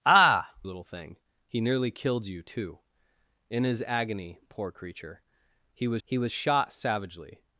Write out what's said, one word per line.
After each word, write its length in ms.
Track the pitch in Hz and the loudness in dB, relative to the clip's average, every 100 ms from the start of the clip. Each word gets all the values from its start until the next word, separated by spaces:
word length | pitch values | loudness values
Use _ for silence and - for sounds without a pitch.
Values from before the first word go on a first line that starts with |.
"Ah! 500 | 135 196 170 101 - - | 8 8 10 6 0 -12
Little 220 | 98 92 | -10 -10
thing; 340 | - 90 80 - _ _ _ | -10 -12 -12 -18 _ _ _
he 140 | 117 | 0
nearly 300 | 113 131 123 | 2 2 0
killed 340 | - 135 123 | -2 -2 0
you 180 | 101 90 | -2 -10
too." 360 | - - 95 80 _ _ _ _ _ _ _ | -8 -8 -8 -10 _ _ _ _ _ _ _
"In 140 | 120 | -2
his 180 | 127 117 | 0 0
agony, 580 | 123 120 113 101 87 87 _ | -2 -4 -2 -6 -8 -16 _
poor 240 | - 95 | -8 -8
creature. 500 | - 90 - 80 107 _ _ _ _ _ | -8 -14 -12 -16 -18 _ _ _ _ _
He 120 | _ 123 | _ -4
was 160 | 113 | -4
he 120 | - 127 | -4 -2
was 160 | 120 | -2
shot 400 | - 151 143 - | -2 0 0 0
savagely." 680 | - 127 107 98 87 73 - _ | -4 -4 -4 -6 -14 -16 -20 _